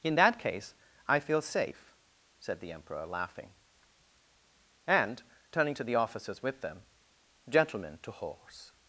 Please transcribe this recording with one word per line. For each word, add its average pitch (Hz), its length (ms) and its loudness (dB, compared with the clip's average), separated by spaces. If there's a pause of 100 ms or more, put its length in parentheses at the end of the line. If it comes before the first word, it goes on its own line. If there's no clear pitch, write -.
"In 160 120 2
that 202 240 8
case, 95 340 -6 (340)
I 139 120 4
feel 151 220 0
safe," - 520 -4 (440)
said 87 220 -6
the 87 120 -10
Emperor, 78 340 -10
laughing. 90 440 -8 (1400)
And, 127 340 2 (300)
turning 147 240 2
to 139 80 -6
the 120 120 0
officers 113 460 -2
with 135 200 -4
them, 85 220 -10 (640)
"Gentlemen, 110 540 2
to 117 100 -10
horse!" - 600 -12 (160)